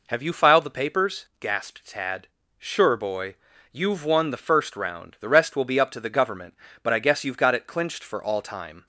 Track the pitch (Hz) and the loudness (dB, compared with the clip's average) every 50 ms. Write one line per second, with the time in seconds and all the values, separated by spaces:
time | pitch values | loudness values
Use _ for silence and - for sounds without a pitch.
0 | _ - 120 120 139 165 165 - 165 147 151 165 147 143 - 127 139 156 - 190 | _ -6 -6 -4 -4 -6 0 4 6 8 8 8 6 2 -6 -4 -6 -2 -2 -2
1 | 190 196 - - - _ _ _ - 107 101 95 - - _ - _ - - 104 | -2 -2 -4 -10 -16 _ _ _ -4 -4 -4 -4 -6 -10 _ -20 _ -14 -10 -8
2 | 95 92 95 95 - _ _ _ _ _ _ _ - - - - 196 151 120 104 | -6 -6 -6 -8 -10 _ _ _ _ _ _ _ -14 -8 2 4 4 4 4 0
3 | 107 98 95 92 95 98 92 _ _ _ _ - _ _ _ - 180 202 208 170 | -2 -4 -4 -4 -6 -8 -10 _ _ _ _ -20 _ _ _ -4 -4 -4 -4 -4
4 | 147 151 160 160 160 151 123 - - - 160 151 - - - 101 98 90 85 85 | -2 2 2 2 2 0 -4 -6 0 2 2 2 2 -2 -8 -8 -6 -6 -8 -10
5 | 90 87 - _ - 110 139 156 156 - - 139 131 123 131 135 135 131 - 123 | -16 -18 -18 _ -2 6 6 6 6 6 -4 -4 -2 0 2 2 2 0 -2 -10
6 | 110 113 110 139 131 120 104 92 90 85 _ _ - - - _ _ 117 117 113 | -10 -4 0 0 0 0 -4 -12 -12 -16 _ _ -20 -20 -20 _ _ -2 -2 2
7 | 113 143 147 - - 139 123 - 143 127 123 113 - - - 170 170 170 - - | 2 2 0 2 -2 -8 -2 2 2 2 2 0 -6 -6 -6 -6 -4 -4 -8 -12
8 | - - - 98 - 104 107 104 - - 107 95 85 80 78 85 _ | -12 -10 -10 -6 -4 -4 -4 -4 -4 -8 -12 -12 -12 -14 -16 -20 _